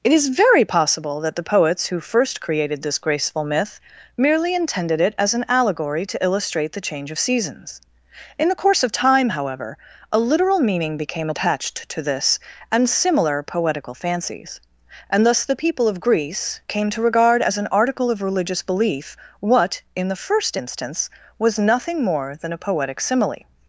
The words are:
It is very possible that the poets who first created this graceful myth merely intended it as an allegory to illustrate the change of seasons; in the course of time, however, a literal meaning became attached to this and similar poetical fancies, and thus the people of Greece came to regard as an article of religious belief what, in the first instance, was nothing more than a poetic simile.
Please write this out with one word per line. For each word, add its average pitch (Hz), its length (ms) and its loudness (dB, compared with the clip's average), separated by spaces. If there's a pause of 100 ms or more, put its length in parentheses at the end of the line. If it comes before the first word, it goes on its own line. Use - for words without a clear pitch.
It 262 80 4
is 294 180 4
very 349 360 6
possible 156 540 0
that 160 160 -2
the 170 140 -8
poets 175 360 4
who 180 140 -4
first - 420 0
created 147 400 -2
this 147 160 -4
graceful 151 460 -2
myth 151 360 -2 (380)
merely 320 380 2
intended 175 440 -2
it 175 160 2
as 208 200 0
an 240 120 -2
allegory 185 600 0
to - 160 -4
illustrate 180 500 -2
the 160 80 -8
change 143 300 -8
of 156 80 -6
seasons; - 640 -4 (560)
in 330 100 2
the 359 80 2
course 392 260 2
of 240 120 0
time, 262 340 4
however, 135 480 -4 (340)
a - 80 2
literal 339 420 2
meaning 175 360 0
became 156 340 -4
attached - 600 -4
to 160 120 -6
this 139 380 -2 (320)
and 240 160 4
similar 165 560 2
poetical 156 500 -4
fancies, - 680 -8 (480)
and 208 160 4
thus 240 180 4
the 269 160 -2
people 285 300 0
of 185 100 -4
Greece 175 680 -2
came 208 260 -2
to 226 100 -4
regard 233 400 4
as - 160 0
an 208 100 -4
article 247 420 0
of 208 120 -2
religious 185 400 -2
belief 185 560 -2 (240)
what, 208 400 2 (140)
in 185 120 -2
the 190 140 -4
first - 340 -2
instance, - 540 -6 (280)
was 214 220 2
nothing 254 460 2
more 143 320 -2
than 170 160 -6
a 165 100 -10
poetic 143 380 -2
simile. 214 380 0 (280)